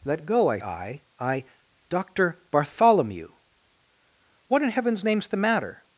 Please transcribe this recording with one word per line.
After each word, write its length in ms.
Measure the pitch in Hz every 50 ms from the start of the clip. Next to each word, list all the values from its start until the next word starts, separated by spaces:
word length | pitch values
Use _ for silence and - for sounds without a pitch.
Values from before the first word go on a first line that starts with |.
| -
Let 220 | 135 151 160 156
go, 240 | 160 220 247 214 143
I 100 | 110 95
I 420 | 92 101 87 85 90 101 127 143 _ _ _ _
I 260 | 123 127 135 131 131 - _ _ _ _ _ _ _ _
Doctor 500 | 175 180 190 - _ - 185 175 - - _ _
Bartholomew! 800 | - 147 147 - - - 220 233 220 185 127 107 98 85 80 - _ _ _ _ _ _ _ _ _ _ _ _ _ _ _ _ _ _ _ _ _ _ _ _
What 140 | 254 285
in 80 | 294 247
Heaven's 340 | 208 254 233 240 226 196 185
name's 240 | 214 214 214 - -
the 80 | -
matter? 480 | 196 202 220 226 190 120 87 - - _ _ _